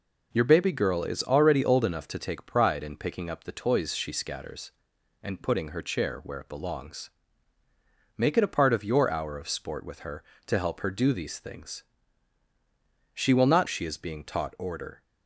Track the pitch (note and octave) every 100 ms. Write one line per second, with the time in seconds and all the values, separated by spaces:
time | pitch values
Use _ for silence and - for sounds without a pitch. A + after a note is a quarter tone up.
0 | _ _ _ A2+ A#2+ D#3+ F#3 C#3 G2+ F2
1 | E2 F#2 - C#3 D3+ C#3 A#2+ B2+ G#2+ E2
2 | - F2+ - E2 - A#2+ G#2+ D2+ D2+ D2+
3 | F2+ F2 E2+ D#2+ - - A#2+ A#2+ D#2+ -
4 | - - - C2+ - - - _ _ _
5 | _ _ G2+ F#2+ - A2 D#2 E2+ - -
6 | F2+ B1+ D2 C#2 - D2 F2 C#2+ C#2+ -
7 | - _ _ _ _ _ _ _ _ _
8 | _ - B2 F#3 G#3 - C3+ A2+ G#2 C3
9 | C3 D#2+ D#2 D2 C#2+ - - D2 - -
10 | - D2+ _ _ - G2+ F2 - G2 F#2+
11 | C3 A2 D2+ - - - - - _ _
12 | _ _ _ _ _ _ _ _ _ _
13 | _ - - B2+ B2+ E3+ F3+ - E2 -
14 | E2+ D#2 D2+ F2 D2 - F#2 D#2+ C#2 -
15 | _ _